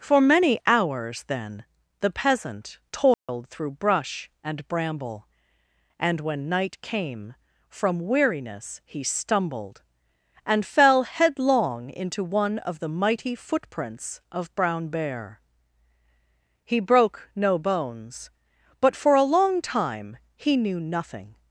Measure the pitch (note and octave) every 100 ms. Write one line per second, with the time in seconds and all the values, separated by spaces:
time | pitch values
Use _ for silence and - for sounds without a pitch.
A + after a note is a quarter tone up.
0 | - C#4+ C4+ D#4+ F4 A3+ - A#3 F3 C3
1 | A#2 A#2 - C3+ G#2+ G#2 - _ _ _
2 | G3+ - C#4 C4 D3 G#2 - - _ -
3 | C4+ A#3+ - B2 A#2 - D3+ C#3 G#3 F3+
4 | C3 - - _ D3+ D3+ - E3+ D#3+ D#3
5 | B2+ G#2+ _ _ _ _ _ _ _ _
6 | E3+ E3 D3+ D3 C#3+ F3+ F#3+ - - A3
7 | D#3+ A#2 G#2 - _ _ _ - G3 F3
8 | F3 C4+ C4+ D#3 A#2+ G2+ - - _ D3
9 | C3 - - G#3 F3+ B2+ G2+ - _ _
10 | _ _ _ _ - G#3+ G#3 - C#4 C4
11 | A#3+ - E4 C#4 C4 C4 D#3+ A#2+ B2 -
12 | F#3 F#3+ F3 G3+ G3+ G#3+ - D#3+ D#3+ E3
13 | G3+ A3+ B3+ A#3+ - D#4 - - B2 A2+
14 | - - _ F3 E3+ - F3 E3 D#3+ D#3+
15 | D#3 B2 G#2+ A2 _ _ _ _ _ _
16 | _ _ _ _ _ _ _ A#3 F#3+ B3
17 | A3 - - - G3+ F3+ F#3+ F#3 C3 A#2
18 | A2 - - _ _ _ _ _ C4 -
19 | D4 C#4 C4+ E4 G4 F#4 - A#3+ D#3 A2
20 | G#2 A#2 _ _ D4 C4+ G#3+ F3+ D#3+ E3+
21 | - G#2+ G#2 - _